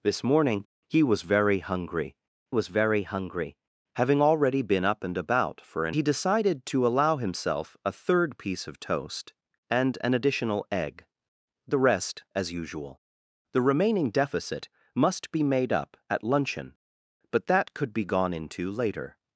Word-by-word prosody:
This 105 Hz, -, 0 dB
morning 130 Hz, -6 st, +3 dB, 0.2 s
he 160 Hz, 0 st, +5 dB
was 110 Hz, -8 st, +3 dB
very 100 Hz, -1 st, +3 dB
hungry 90 Hz, -2 st, -4 dB, 0.3 s
was -, -, 0 dB
very 110 Hz, -1 st, +2 dB
hungry, 95 Hz, -2 st, -6 dB, 0.4 s
having 140 Hz, +4 st, +4 dB
already 145 Hz, -3 st, +4 dB
been 95 Hz, -5 st, +1 dB
up 105 Hz, -1 st, 0 dB
and 90 Hz, 0 st, -5 dB
about 90 Hz, -4 st, 0 dB
for 80 Hz, -, -4 dB
an 80 Hz, -, -3 dB
he 155 Hz, -, +2 dB
decided 180 Hz, -, +1 dB
to 130 Hz, -3 st, +2 dB
allow 145 Hz, +6 st, +4 dB
himself 100 Hz, -9 st, -4 dB
a 100 Hz, -, 0 dB
third 175 Hz, -, +1 dB
piece 95 Hz, -3 st, -6 dB
of -, -, -13 dB
toast -, -, -5 dB, 0.4 s
and 130 Hz, +1 st, +2 dB
an 120 Hz, +1 st, +2 dB
additional 120 Hz, -5 st, +1 dB
egg; -, -, -4 dB, 0.6 s
the -, -, +1 dB
rest -, -, +2 dB
as 95 Hz, -3 st, -2 dB
usual. 75 Hz, -5 st, -9 dB, 0.5 s
The 130 Hz, -, +3 dB
remaining 150 Hz, -, +3 dB
deficit 140 Hz, +6 st, -2 dB, 0.3 s
must 185 Hz, -, +1 dB
be 160 Hz, -2 st, 0 dB
made 130 Hz, -3 st, +2 dB
up -, -, -2 dB
at -, -, 0 dB
luncheon; 120 Hz, -, -1 dB, 0.5 s
but -, -, 0 dB
that 185 Hz, +2 st, +3 dB
could 140 Hz, -7 st, -4 dB
be 110 Hz, -, -1 dB
gone 95 Hz, -1 st, 0 dB
into 80 Hz, +3 st, -6 dB
later. 100 Hz, -, -4 dB
120 Hz, 160 wpm, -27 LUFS, 95-145 Hz, 0.6 s, he